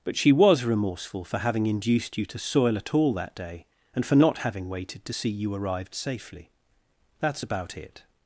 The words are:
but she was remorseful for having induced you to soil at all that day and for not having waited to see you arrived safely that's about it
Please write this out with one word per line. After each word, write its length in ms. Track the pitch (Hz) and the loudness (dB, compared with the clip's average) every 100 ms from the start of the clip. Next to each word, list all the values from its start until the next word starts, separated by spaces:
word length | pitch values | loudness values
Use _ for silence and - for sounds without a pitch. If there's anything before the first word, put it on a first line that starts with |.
but 140 | - - | -6 2
she 140 | 147 | 4
was 320 | 139 202 151 | 8 8 6
remorseful 600 | 120 107 101 87 - 98 | 2 0 0 -4 -10 -10
for 160 | 87 104 | -6 -2
having 260 | 120 113 107 | -2 0 0
induced 500 | 104 117 117 - - | 0 2 0 0 -8
you 80 | |
to 140 | 104 113 | -8 -8
soil 380 | - 147 120 104 | 0 2 2 0
at 160 | - | -2
all 200 | 151 151 | 0 2
that 220 | 95 87 | 0 -6
day 300 | - 87 85 _ _ _ | -10 -12 -12 _ _ _
and 120 | - | -6
for 100 | 120 | 4
not 240 | 139 156 - | 6 6 4
having 300 | 123 98 92 | -6 -6 -8
waited 360 | 92 92 - | -8 -8 -12
to 80 | - | -10
see 180 | 117 117 | -6 -4
you 260 | 104 104 | -2 -4
arrived 400 | 98 98 92 95 | -2 -4 -4 -6
safely 560 | - 143 120 - - - _ _ _ _ _ _ _ | -10 -8 -8 -12 -18 -20 _ _ _ _ _ _ _
that's 220 | 156 143 | -4 -4
about 360 | - 98 87 - | -6 -6 -6 -12
it 260 | 73 - _ _ | -16 -20 _ _